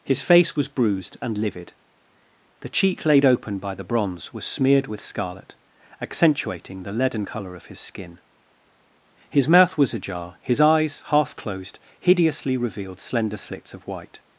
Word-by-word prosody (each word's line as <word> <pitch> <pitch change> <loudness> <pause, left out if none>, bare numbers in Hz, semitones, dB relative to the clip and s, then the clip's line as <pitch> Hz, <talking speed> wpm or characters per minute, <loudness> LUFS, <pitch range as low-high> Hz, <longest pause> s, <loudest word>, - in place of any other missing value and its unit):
His 135 - 0
face 175 -1 +5
was 145 -2 0
bruised 105 -7 -2
and 110 -3 -4
livid; 105 -5 -5 0.9
the - - -9
cheek 190 -4 +1
laid 145 -2 +6
open 115 -6 +2
by 100 0 -6
the - - -9
bronze 100 -7 -3
was - - -7
smeared 135 0 +3
with 105 -1 -8
scarlet, 95 -1 -7 0.5
accentuating 95 - 0
the 100 - -8
leaden 115 -2 -1
colour 95 -3 -8
of 85 - -16
his - - -12
skin. 85 -3 -10 1.1
His 140 -1 +2
mouth 180 0 +6
was 140 -4 +3
ajar; 90 -4 -7
his 125 +3 -1
eyes, 155 -1 +3
half 150 -1 +2
closed, 95 -3 -8 0.2
hideously 160 -7 +2
revealed 100 -6 -5
slender 110 -3 -2
slits - - -9
of - - -15
white. - - -10
115 Hz, 160 wpm, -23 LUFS, 95-145 Hz, 1.1 s, laid